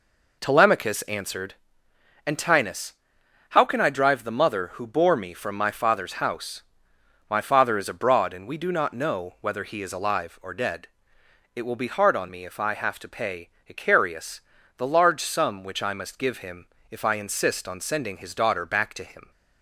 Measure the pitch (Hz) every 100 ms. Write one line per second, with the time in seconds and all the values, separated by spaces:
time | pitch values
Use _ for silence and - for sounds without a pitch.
0 | _ _ _ _ - 143 202 175 110 104
1 | - 104 95 95 95 - _ _ _ _
2 | _ _ - 151 - 160 104 - - _
3 | _ _ _ _ _ - 359 240 170 135
4 | 135 135 113 117 160 107 87 - 120 143
5 | 180 147 92 87 104 101 104 - 117 107
6 | 90 - 135 90 - - _ _ _ _
7 | _ _ _ 107 - 135 123 107 95 87
8 | 120 123 92 90 101 156 175 175 147 117
9 | 151 104 90 _ 107 101 95 110 92 90
10 | 101 101 85 - 92 92 120 85 - _
11 | _ _ _ _ _ - 117 120 123 -
12 | 202 120 92 90 90 - 107 104 110 -
13 | - - 107 90 85 _ _ - - 190
14 | 92 80 - - _ _ _ _ 127 160
15 | 175 151 - - 143 101 95 - 101 98
16 | 92 - 131 113 92 87 87 _ _ 110
17 | 110 107 101 - 151 - - 92 - 156
18 | 110 92 87 104 113 92 85 104 107 -
19 | 87 - - _ _ _